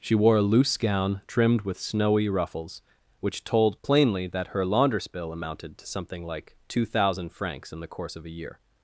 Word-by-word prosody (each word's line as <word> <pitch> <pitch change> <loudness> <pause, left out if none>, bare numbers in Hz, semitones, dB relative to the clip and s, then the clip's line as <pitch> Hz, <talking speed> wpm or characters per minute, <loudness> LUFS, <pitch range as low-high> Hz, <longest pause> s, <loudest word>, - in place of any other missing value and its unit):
She 110 - +1
wore 110 +1 +6
a - - +4
loose 120 +7 +4
gown 100 -3 0
trimmed 115 -1 +3
with 95 -3 -6
snowy 105 0 +1
ruffles, 90 -4 -4 0.4
which - - -4
told 110 -2 +2
plainly 125 -11 +3
that 90 +1 -5
her 95 -1 -2
laundress' 110 +3 +2
bill 85 -2 -8
amounted 80 -2 -9
to - - -19
something 85 -2 -8
like 80 -3 -10
two 120 - 0
thousand 100 -5 0
francs - - -7
in 80 - -10
the 85 - -10
course - - -9
of 80 0 -14
a - - -11
year. 80 0 -11
100 Hz, 195 wpm, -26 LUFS, 85-110 Hz, 0.4 s, wore